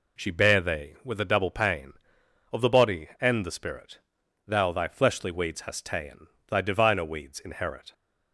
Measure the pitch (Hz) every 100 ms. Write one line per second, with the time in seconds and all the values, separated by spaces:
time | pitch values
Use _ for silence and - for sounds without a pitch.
0 | _ - 104 85 104 101 87 78 71 -
1 | 131 104 98 104 90 - 107 78 69 -
2 | _ _ _ _ _ 113 120 127 113 87
3 | 76 - 127 117 87 - 90 65 - -
4 | _ _ _ _ - 104 92 87 82 -
5 | 131 - 98 85 82 76 - - - 90
6 | 73 - - _ _ 101 95 98 113 98
7 | 82 78 69 - - - 85 65 - _
8 | _ _ _